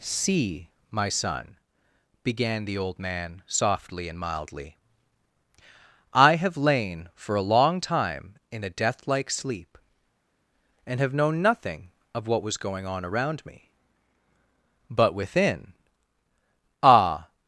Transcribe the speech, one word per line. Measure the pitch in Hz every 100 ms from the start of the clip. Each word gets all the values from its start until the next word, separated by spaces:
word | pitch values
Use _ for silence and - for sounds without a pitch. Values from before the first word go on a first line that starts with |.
"See, | - - - 190 107 80 85 _ _
my | 107 101
son," | - 101 69 58 - _ _ _ _ _ _
began | 131 117 117 110
the | 101
old | 98 95 90
man, | 92 90 85 90
softly | - - 110 95 - 87 85
and | 82
mildly, | 85 80 76 73 73 _ _ _ _ _ _ _ _ _ - - - _ _
"I | - 147 165
have | 185 156
lain | 147 139 101 85 85
for | _ -
a | 104
long | 95 113 143 180
time | - 160 98 71 90 - _
in | 113
a | 98
death | - 113 - -
like | 135 135
sleep, | - 135 104 85 - _ _ _ _ _ _ _ _ _ _ -
and | 127
have | 139
known | 143 151 160
nothing | 202 240 95 80 90 _ _
of | 120 110
what | 117
was | 104 -
going | 104 95 95
on | 95 90
around | 107 139 156 -
me; | - _ _ _ _ _ _ _ _ _ _ _ _ _
but | 120 110
within, | 92 98 175 196 85 - _ _ _ _ _ _ _ _ _ _ _
ah! | 139 117 90 78 - _